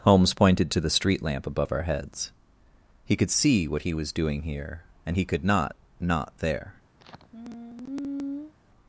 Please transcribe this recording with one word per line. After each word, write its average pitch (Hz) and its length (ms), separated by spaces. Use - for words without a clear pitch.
Holmes 92 300
pointed 92 400
to 92 80
the 78 100
street - 320
lamp 71 240
above 71 280
our 71 80
heads. - 500
"He - 140
could - 120
see 107 380
what 73 140
he 85 140
was 78 180
doing 76 320
here, 76 400
and 90 140
he 95 80
could 82 220
not 95 320
not 85 380
there. - 340